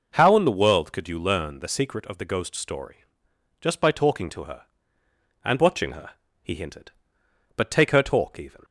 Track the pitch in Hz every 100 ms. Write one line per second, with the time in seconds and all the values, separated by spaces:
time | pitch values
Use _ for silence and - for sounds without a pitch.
0 | _ - 170 214 170 95 107 92 76 -
1 | 85 82 87 95 76 69 87 - 139 110
2 | - 95 92 95 87 - - 69 65 _
3 | _ _ _ _ _ _ 165 - 160 -
4 | 147 - 85 - 71 64 _ _ _ _
5 | _ _ _ _ - 127 113 - 73 73
6 | - _ _ _ - 80 78 - - _
7 | _ _ _ _ _ - - - 156 139
8 | 139 127 76 - 71 - _